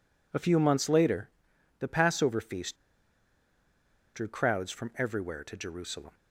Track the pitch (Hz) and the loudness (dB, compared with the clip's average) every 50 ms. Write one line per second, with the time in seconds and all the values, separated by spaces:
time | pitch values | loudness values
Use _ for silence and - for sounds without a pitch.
0 | _ _ _ _ _ _ - 139 - 175 175 165 151 147 139 139 - - 151 160 | _ _ _ _ _ _ -8 -2 2 4 4 6 6 4 4 2 2 4 4 6
1 | 165 143 101 87 - _ _ _ _ _ _ _ _ _ _ _ 139 135 - 160 | 6 4 2 -2 -4 _ _ _ _ _ _ _ _ _ _ _ -8 -4 0 2
2 | 165 170 165 - 156 131 113 110 - - 101 90 85 - - _ _ _ _ _ | 2 2 2 2 0 2 2 -2 -4 -4 -8 -6 -6 -8 -10 _ _ _ _ _
3 | _ _ _ _ _ _ _ _ _ _ _ _ _ _ _ _ _ _ _ _ | _ _ _ _ _ _ _ _ _ _ _ _ _ _ _ _ _ _ _ _
4 | _ _ _ - 113 104 - - - 123 107 95 95 92 - - 117 117 _ - | _ _ _ -6 -6 -6 -2 2 2 4 4 2 -2 -6 -8 -8 -8 -8 _ -2
5 | 127 113 110 104 92 87 82 73 73 - - 90 - 92 82 87 87 - - - | -2 -2 -2 -4 -4 -4 -8 -10 -10 -12 -12 -10 -10 -10 -8 -8 -8 -8 -10 -10
6 | 73 73 _ _ _ _ | -12 -16 _ _ _ _